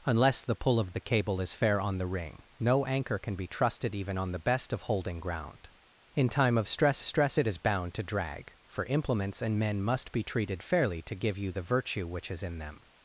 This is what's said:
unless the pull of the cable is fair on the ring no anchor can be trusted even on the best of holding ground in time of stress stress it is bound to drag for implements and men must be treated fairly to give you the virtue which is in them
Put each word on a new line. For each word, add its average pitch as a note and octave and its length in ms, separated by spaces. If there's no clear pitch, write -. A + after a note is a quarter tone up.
unless B2+ 420
the A#2 100
pull A#2+ 240
of F#2 140
the G#2+ 60
cable G#2 400
is F#2 140
fair G#2 260
on F#2+ 200
the F#2 80
ring F2 340
no B2+ 280
anchor C3 320
can G2+ 160
be F#2 100
trusted A#2 480
even F#2+ 240
on F#2 140
the F2+ 80
best - 340
of G2 100
holding F2+ 360
ground E2 500
in C3 120
time B2 300
of G#2+ 100
stress - 360
stress - 360
it B2 100
is F#2+ 80
bound F#2 380
to G#2+ 100
drag F2 500
for - 180
implements A#2 580
and A2 160
men G#2 240
must A2+ 300
be A2+ 120
treated G2 380
fairly G#2+ 420
to G#2+ 120
give G2 220
you G2 140
the F#2 100
virtue G#2+ 440
which F2 240
is F#2 120
in E2+ 160
them D#2 240